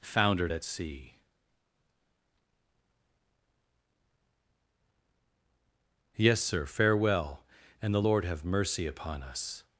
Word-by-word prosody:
foundered 100 -6 +2
at 80 0 -5
sea!" 70 -8 -9 5.0
"Yes, 115 0 +5
Sir, 90 -10 -1
farewell, 100 -3 +2 0.3
and 105 -2 -2
the 100 - +2
Lord 105 -2 +3
have 85 -3 -6
mercy 95 0 -1
upon 80 -3 -8
us!" 65 0 -8
90 Hz, 80 wpm, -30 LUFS, 80-105 Hz, 5.0 s, Yes